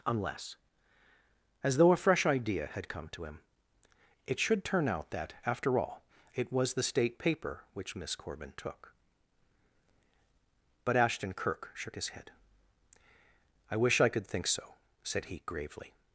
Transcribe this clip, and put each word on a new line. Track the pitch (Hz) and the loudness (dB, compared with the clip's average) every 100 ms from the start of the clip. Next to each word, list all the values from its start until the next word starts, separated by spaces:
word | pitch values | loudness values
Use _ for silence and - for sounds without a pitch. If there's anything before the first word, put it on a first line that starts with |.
Unless," | - 117 90 - - - _ _ _ _ _ _ _ _ _ _ | 0 0 -2 -6 -14 -16 _ _ _ _ _ _ _ _ _ _
as | 139 131 | -2 6
though | 170 | 8
a | 175 | 8
fresh | 196 180 | 4 4
idea | 170 139 110 90 73 | 4 2 0 -2 -2
had | - - | -6 -8
come | 87 80 | -10 -8
to | - | -10
him, | 78 76 _ _ _ _ _ _ _ _ - | -10 -12 _ _ _ _ _ _ _ _ -6
"it | - | -2
should | - 220 | 2 0
turn | - 185 143 | 2 2 2
out | 82 - | 0 -4
that, | 87 78 - | -6 -6 -4
after | - 123 139 127 | -4 0 2 2
all, | 67 - _ _ _ | 2 -6 _ _ _
it | - 120 | -6 -2
was | 127 127 | 0 0
the | - | 0
state | - - 120 - | 0 2 0 0
paper | 170 156 71 - - | -2 -2 -6 -10 -12
which | 101 - | -10 -8
Miss | 95 73 | -8 -8
Corbin | - - 76 73 - | -8 -8 -10 -10 -8
took." | - - - _ _ _ _ _ _ _ _ _ _ _ _ _ _ _ _ _ _ _ | -10 -10 -20 _ _ _ _ _ _ _ _ _ _ _ _ _ _ _ _ _ _ _
But | - 123 | 0 4
Ashton | 117 - 98 | 4 2 -6
Kirk | 92 - - - | -2 -4 -4 -10
shook | - - | -12 -10
his | - - | -8 -8
head. | - - - _ _ _ _ _ - _ - _ _ _ _ _ | -10 -18 -20 _ _ _ _ _ -20 _ -20 _ _ _ _ _
"I | 107 | 0
wish | 123 - | 2 4
I | 123 | 4
could | 113 | 2
think | - 95 - | -4 -4 -2
so," | - - - _ _ | -2 -4 -20 _ _
said | - 98 | -6 -4
he, | - 87 | -4 -10
gravely. | - 82 73 - - _ _ | -8 -8 -8 -10 -16 _ _